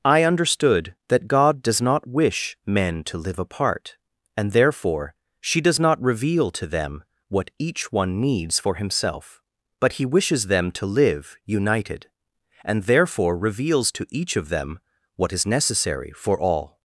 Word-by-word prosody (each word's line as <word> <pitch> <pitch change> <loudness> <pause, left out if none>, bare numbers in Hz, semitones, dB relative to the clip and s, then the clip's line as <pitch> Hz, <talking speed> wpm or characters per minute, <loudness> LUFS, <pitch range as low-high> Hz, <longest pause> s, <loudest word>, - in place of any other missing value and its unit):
"I 150 +4 +6
understood 160 - +2
that 125 0 +2
God 140 0 +4
does 115 -1 +2
not 130 +2 +1
wish 150 +6 0
men 90 -6 -1
to 90 - -6
live 90 +3 -7
apart, 90 - -3 0.4
and 105 -2 -2
therefore 115 - +2 0.3
she 165 - +1
does 170 -2 +3
not 160 -4 +3
reveal 135 +7 +1
to - - -6
them 75 0 -5 0.2
what 95 -2 -2
each 160 +2 -5
one 95 0 -1
needs 105 -12 +1
for 100 - -2
himself; 100 -3 -3 0.4
but - - +3
he 135 - -3
wishes 160 - +2
them 90 -2 +1
to 95 - -6
live 95 - +1
united, 105 0 -2 0.6
and 105 +1 -2
therefore 120 - +3
reveals 120 - +1
to - - -7
each 170 +7 -4
of 75 - -3
them 80 0 -5 0.4
what - - -2
is - - +1
necessary - - +1
for - - -2
all. - - -2
110 Hz, 155 wpm, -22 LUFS, 90-145 Hz, 0.6 s, I